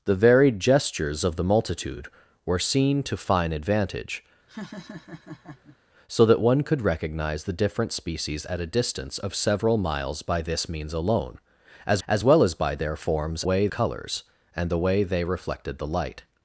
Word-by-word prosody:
The 100 - +3
varied 120 +3 +7
gestures 80 - +2
of 90 -3 0
the 90 - -3
multitude 105 0 -1 0.4
were 90 - 0
seen 135 +10 +2
to 120 - -4
fine 90 -4 0
advantage, 95 +5 -3 1.8
so 115 - +5
that 115 0 +6
one 125 +6 +4
could 155 0 0
recognize 80 -5 -3
the 100 - -4
different 105 +5 -2
species 75 -3 -5
at 90 -1 -5
a 85 +4 -8
distance 120 - -2
of - - -7
several 110 +2 +2
miles 75 -6 -3
by 85 -1 -2
this 80 +2 -3
means 75 -1 -8
alone, 80 - -2 0.5
as - - +1
as - - 0
well - - +8
as - - +1
by - - -2
their 75 -1 -4
forms 80 +1 -3
way 95 +3 +2
colors, - - -4 0.3
and 85 +1 -3
the 85 - 0
way 95 +4 +2
they 90 -2 -2
reflected 90 0 -6
the - - -7
light. 85 +2 -5
90 Hz, 165 wpm, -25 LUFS, 80-105 Hz, 1.8 s, well